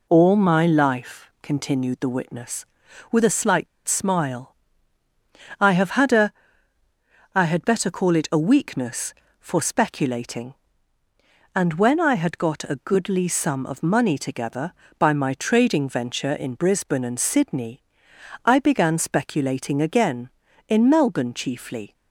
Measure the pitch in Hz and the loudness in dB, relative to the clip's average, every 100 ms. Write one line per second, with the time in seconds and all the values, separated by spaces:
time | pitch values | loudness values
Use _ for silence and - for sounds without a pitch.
0 | _ 165 175 214 185 160 170 151 143 127 | _ 6 6 4 4 4 4 4 2 0
1 | - - - _ - 143 - 135 127 127 | -10 -20 -20 _ -6 -6 -2 -2 -2 -4
2 | 135 127 123 123 120 - - _ _ - | -4 -4 -8 -14 -12 -12 -12 _ _ -20
3 | - 233 220 - 220 180 - _ - - | -2 2 2 2 0 0 -2 _ -6 -4
4 | 190 180 139 123 131 _ _ _ _ _ | 0 0 -2 -6 -14 _ _ _ _ _
5 | _ _ _ _ - - 202 180 190 - | _ _ _ _ -20 2 2 4 2 2
6 | 269 226 208 _ _ _ _ _ _ _ | 4 4 2 _ _ _ _ _ _ _
7 | _ _ _ 196 170 170 - 226 196 - | _ _ _ 0 0 0 0 -2 -4 -2
8 | 185 165 - 156 165 277 - - 120 - | 0 0 0 -2 2 2 2 -8 -8 -8
9 | - - _ _ - 170 - - 220 - | -10 -12 _ _ -4 -2 -2 -2 -2 -2
10 | 143 120 117 120 123 - _ _ _ _ | -4 -4 -8 -12 -12 -18 _ _ _ _
11 | _ _ _ _ _ 190 180 160 220 311 | _ _ _ _ _ -2 0 2 2 4
12 | 311 226 165 - 180 - - 139 - 190 | 2 0 -2 -2 -4 -4 -8 -8 0 -2
13 | 180 185 180 - 170 135 131 135 160 220 | 0 -2 -2 -2 -4 -4 -8 -4 0 2
14 | 233 - - 127 117 123 160 _ _ _ | 2 -2 -4 -8 -8 -6 -10 _ _ _
15 | 156 147 135 135 - 240 247 160 139 127 | 2 2 -2 -4 0 2 2 0 -2 -4
16 | 123 - 139 151 135 120 175 196 - 139 | -6 -6 -4 -4 -6 -2 -2 -2 -2 -4
17 | 123 123 - - 294 143 113 - _ _ | -4 -4 -2 0 0 -4 -6 -14 _ _
18 | _ - - - - 269 302 254 165 160 | _ -20 -20 -2 2 2 2 2 2 0
19 | - 160 - 156 135 131 - 143 160 240 | 0 -2 -2 -4 -2 -4 -4 -2 0 2
20 | 202 123 123 _ _ _ _ 220 240 320 | 0 -2 -12 _ _ _ _ 2 4 4
21 | 262 170 123 120 - 123 - 120 101 _ | 2 0 -4 -6 -8 -8 -10 -12 -12 _
22 | _ | _